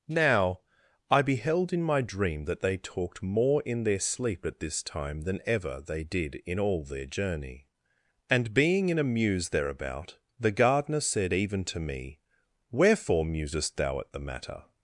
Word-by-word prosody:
"Now, 115 Hz, -, +4 dB, 0.5 s
I 135 Hz, +1 st, +7 dB
beheld 160 Hz, +7 st, 0 dB
in 170 Hz, -1 st, +1 dB
my 150 Hz, -4 st, +2 dB
dream 95 Hz, -, -3 dB
that -, -, -4 dB
they 95 Hz, 0 st, +1 dB
talked 90 Hz, 0 st, -7 dB
more 115 Hz, +10 st, +2 dB
in 120 Hz, -2 st, -3 dB
their 105 Hz, -3 st, +2 dB
sleep 110 Hz, 0 st, -1 dB
at -, -, -6 dB
this -, -, -3 dB
time 75 Hz, +1 st, -7 dB
than 95 Hz, +4 st, -4 dB
ever 90 Hz, -, -1 dB
they 80 Hz, +1 st, -6 dB
did 80 Hz, -3 st, -4 dB
in 90 Hz, +3 st, -3 dB
all 95 Hz, -6 st, 0 dB
their 70 Hz, -1 st, -8 dB
journey. 70 Hz, -6 st, -5 dB, 0.6 s
And 120 Hz, -4 st, +3 dB
being 180 Hz, -, +5 dB
in 165 Hz, -, +1 dB
a 150 Hz, -, +3 dB
muse 110 Hz, -8 st, +1 dB
thereabout, -, -, -4 dB, 0.2 s
the 110 Hz, -3 st, +2 dB
gardener 140 Hz, +7 st, +4 dB
said 135 Hz, -11 st, +1 dB
even 95 Hz, +1 st, 0 dB
to 85 Hz, -, -4 dB
me: 65 Hz, -4 st, -8 dB, 0.5 s
Wherefore 180 Hz, -, +4 dB
musest 75 Hz, -1 st, -3 dB
thou -, -, -1 dB
at -, -, -11 dB
the -, -, -9 dB
matter? 65 Hz, -3 st, -10 dB
100 Hz, 170 wpm, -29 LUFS, -, 0.6 s, I